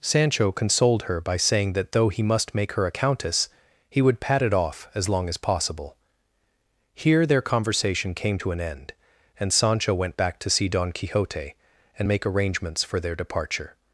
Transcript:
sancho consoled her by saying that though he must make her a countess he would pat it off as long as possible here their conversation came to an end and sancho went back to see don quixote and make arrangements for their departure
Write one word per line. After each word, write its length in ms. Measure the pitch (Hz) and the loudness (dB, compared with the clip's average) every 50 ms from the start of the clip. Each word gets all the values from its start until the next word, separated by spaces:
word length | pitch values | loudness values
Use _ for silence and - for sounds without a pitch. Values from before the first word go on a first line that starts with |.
sancho 500 | - - - 151 156 151 - - 110 98 | -2 2 2 4 4 4 2 2 2 0
consoled 520 | 95 - 104 104 - - 127 123 117 107 - | 2 0 0 0 2 4 4 4 4 2 0
her 180 | - 90 85 | -4 -6 -4
by 160 | 82 90 90 | -2 -2 -2
saying 360 | - - - 117 104 101 98 92 | 0 0 2 2 2 0 0 0
that 180 | 98 92 - | -2 -2 0
though 180 | - 117 113 110 | 2 2 2 4
he 140 | 92 - 107 | 2 0 0
must 320 | 107 110 107 - - - | 2 2 0 0 -2 -2
make 180 | 107 104 - - | -4 -4 -2 -2
her 140 | - 95 | -2 -2
a 40 | 87 | -2
countess 600 | - - - 139 135 - - 82 82 - - - _ _ _ _ _ _ _ _ | 0 0 0 0 0 0 -2 -4 -2 -2 -4 -4 _ _ _ _ _ _ _ _
he 120 | - 143 | 0 4
would 200 | 131 131 127 - | 4 4 4 2
pat 200 | - - 143 139 | 0 0 2 2
it 120 | 135 110 101 | 2 2 2
off 340 | 92 85 78 - - - - _ | 2 0 0 -4 -10 -18 -8 _
as 140 | 107 92 98 | -4 -2 0
long 180 | 98 92 90 | 0 0 0
as 100 | 87 85 | -2 -6
possible 600 | - - - 95 87 - - 80 76 71 71 - _ _ _ _ _ _ _ _ _ _ _ _ _ _ _ _ _ _ _ _ | -4 -2 -2 0 0 -2 -6 -6 -8 -10 -14 -16 _ _ _ _ _ _ _ _ _ _ _ _ _ _ _ _ _ _ _ _
here 320 | - - 156 156 160 165 | 0 2 4 4 4 6
their 160 | 147 147 131 | 4 4 2
conversation 720 | - - 123 117 107 113 101 - - 101 90 - - 95 87 | 4 2 0 2 2 2 0 0 0 0 -2 -2 -4 -4 -6
came 260 | - - 104 101 | -2 -2 -2 -2
to 140 | 92 - 95 | 0 -2 -2
an 100 | 85 87 | -2 -2
end 320 | 85 82 76 67 71 - - _ _ _ _ _ _ _ _ - | -4 -6 -8 -10 -14 -18 -20 _ _ _ _ _ _ _ _ -4
and 140 | 101 95 | -2 0
sancho 420 | - - - 110 113 110 - - 98 | 2 2 4 4 2 2 2 0 0
went 220 | 90 92 90 - | 0 -2 -4 -2
back 220 | - 92 90 - _ | -2 -2 -2 -2 _
to 100 | - 98 | -4 -2
see 180 | - - 101 95 | 0 0 0 0
don 240 | 92 92 90 90 | 0 0 -2 -2
quixote 640 | 85 - - 87 - 107 98 - - 80 71 69 - _ _ _ _ _ _ _ _ - | -4 -6 -8 -2 0 -2 -2 -2 -4 -10 -10 -10 -14 _ _ _ _ _ _ _ _ -4
and 100 | 107 | 0
make 200 | 101 104 101 - | 0 0 0 0
arrangements 560 | 104 92 101 101 98 90 - 95 82 80 - - | -2 0 0 0 0 -2 -4 -6 -6 -6 -6 -6
for 160 | - - 92 | -4 -4 -4
their 160 | 82 85 85 | -4 -4 -4
departure 600 | 82 87 _ - 82 78 - - - 76 - - _ _ _ | -6 -8 _ -4 -6 -4 -4 -6 -8 -8 -12 -16 _ _ _